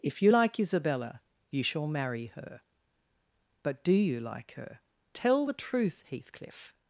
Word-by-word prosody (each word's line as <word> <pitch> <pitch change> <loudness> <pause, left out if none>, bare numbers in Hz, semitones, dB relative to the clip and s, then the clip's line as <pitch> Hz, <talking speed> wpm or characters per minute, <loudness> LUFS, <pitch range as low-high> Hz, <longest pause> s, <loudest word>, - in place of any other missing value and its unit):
If 145 +6 -4
you 205 - +9
like 230 0 +5
Isabella, 145 - -2 0.3
you 140 - -2
shall 150 0 -1
marry 125 -6 -4
her. - - -16 1.0
But 140 -1 -4
do 180 - +4
you 190 - +2
like 115 -2 -11
her? - - -14 0.3
Tell 260 +4 +3
the 285 -1 -2
truth, 230 - -2
Heathcliff! - - -14
155 Hz, 150 wpm, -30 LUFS, 130-215 Hz, 1.0 s, you